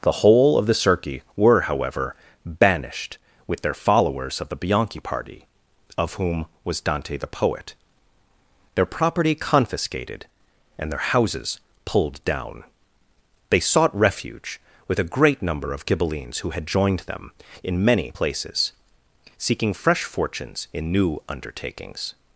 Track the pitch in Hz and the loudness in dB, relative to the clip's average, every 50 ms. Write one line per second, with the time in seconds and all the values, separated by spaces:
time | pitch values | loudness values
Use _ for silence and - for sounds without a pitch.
0 | - 85 78 - - 104 110 123 131 147 151 113 107 107 110 - - 98 90 85 | 2 2 2 6 8 8 8 8 8 6 4 4 4 2 0 4 4 2 2 2
1 | - 78 67 65 _ _ _ - 104 117 120 95 - - 73 67 65 65 - 69 | 0 -8 -8 -8 _ _ _ 4 6 6 6 6 4 0 -2 -2 -2 -4 -4 -4
2 | 67 65 - _ - - _ _ _ 87 80 - 101 98 90 78 65 - - - | -6 -6 -8 _ -20 -20 _ _ _ -12 -4 0 2 2 2 0 -4 -10 -10 -12
3 | - - - - _ _ _ _ _ - 87 - - 80 71 - - - 104 113 | -12 -12 -14 -18 _ _ _ _ _ -6 -6 -4 -4 -6 -6 -2 0 2 4 4
4 | 98 78 67 65 65 67 - - 80 - - 71 87 90 101 104 113 104 - - | 4 2 -2 -4 -8 -8 -8 -8 -8 -8 -8 -6 -2 0 2 2 0 -2 -6 -12
5 | _ - - 60 - - - - _ _ _ _ _ _ _ _ _ _ - - | _ -6 -6 -6 -6 -10 -16 -20 _ _ _ _ _ _ _ _ _ _ -4 -4
6 | 85 82 - - 95 87 85 82 76 - _ _ _ 90 82 - _ - 76 73 | -4 -4 -2 -4 -2 -2 -2 -2 -4 -8 _ _ _ -6 -6 -2 _ -2 -2 -2
7 | - - 71 67 - - - - - 90 - - - - - _ _ _ _ _ | -4 -8 -6 -6 -8 -8 -4 -2 -2 -2 -2 -4 -12 -16 -20 _ _ _ _ _
8 | _ _ _ _ _ _ _ _ _ _ _ _ _ _ _ - - - - - | _ _ _ _ _ _ _ _ _ _ _ _ _ _ _ 0 0 0 0 0
9 | 160 165 160 175 160 160 151 - - - - 143 117 - - 73 - - - 64 | 0 0 0 0 0 0 0 -2 0 4 4 4 4 2 -2 -6 -6 -6 -8 -8
10 | 64 - 53 - - _ _ _ _ _ _ _ _ _ _ - 78 78 76 71 | -8 -10 -12 -14 -16 _ _ _ _ _ _ _ _ _ _ -8 -6 -6 -4 -4
11 | - - - 127 117 92 - 65 57 - - - _ _ _ _ _ - - 104 | -4 0 2 2 2 2 -2 -6 -8 -8 -10 -10 _ _ _ _ _ 0 2 2
12 | 82 71 67 - _ - 76 67 58 57 55 55 - _ _ _ _ _ _ _ | 2 2 -4 -6 _ -4 -4 -4 -6 -10 -12 -14 -18 _ _ _ _ _ _ _
13 | _ _ _ _ _ _ _ _ _ _ 104 92 - - - 160 165 160 - 101 | _ _ _ _ _ _ _ _ _ _ 2 2 2 2 2 4 2 2 4 4
14 | 104 98 - - - - 57 - - - - - _ _ _ _ _ - 92 - | 4 4 4 0 -12 -14 -16 -14 -14 -14 -14 -14 _ _ _ _ _ -2 -2 -2
15 | 87 82 - 127 151 151 139 - 98 87 78 73 69 69 69 73 - - 101 80 | -2 -2 2 4 4 4 4 2 -2 -4 -2 -2 -4 -6 -8 -8 0 -2 0 2
16 | 87 80 78 73 65 60 - - - 87 76 82 78 76 - 95 98 98 95 90 | 2 -2 -2 -6 -8 -10 -10 -8 -6 -6 -6 -6 -6 0 2 2 4 4 2 0
17 | - - - - - - _ _ - - - - - - 90 90 98 117 123 98 | -4 -8 -10 -10 -12 -16 _ _ -20 -20 -20 -10 -6 -4 0 2 4 4 4 2
18 | 73 58 - - 82 76 - - - - - - - - _ _ _ _ _ _ | 0 -6 -4 -2 -2 -2 -2 -4 -8 -6 -4 -4 -4 -4 _ _ _ _ _ _
19 | _ _ _ _ _ - _ _ - - 120 - 117 107 92 - - 165 175 - | _ _ _ _ _ -20 _ _ -2 -2 -2 0 0 -2 -2 2 2 2 2 2
20 | - - - - - - - - 67 57 50 - - _ - 80 80 82 87 101 | -2 -6 -2 -2 -2 -2 -4 -10 -12 -10 -12 -14 -14 _ -8 -6 -4 0 2 2
21 | 98 85 90 - _ - - 67 - - - - - 65 - - 50 50 50 - | 2 2 0 -4 _ -10 -10 -10 -10 -12 -12 -10 -10 -10 -10 -10 -14 -14 -12 -12
22 | - - - _ _ _ _ | -12 -12 -12 _ _ _ _